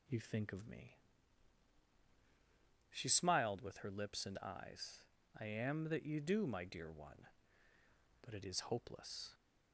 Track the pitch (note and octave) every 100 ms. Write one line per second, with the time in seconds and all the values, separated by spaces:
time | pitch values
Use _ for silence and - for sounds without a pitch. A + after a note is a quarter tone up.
0 | - A#2 - A2 G#2 F#2+ G#2+ A#1+ B2 -
1 | - - _ - - - - - _ -
2 | - - - - - - - - - -
3 | C3+ - F3 E3 A2+ G2 F#2+ - G#2 G2
4 | G2+ - - F#2+ G2+ F#2 - - - -
5 | - - - - G#2+ G#2+ B2+ D#3 D#3+ D#3+
6 | D3 D3+ D3 G#3 F3 F#2+ F2+ F#2 D#2+ D#2
7 | C#2+ - - - - - - - - -
8 | - - - G#2+ G2 F#2 - A#2+ - -
9 | - - - - _ _ _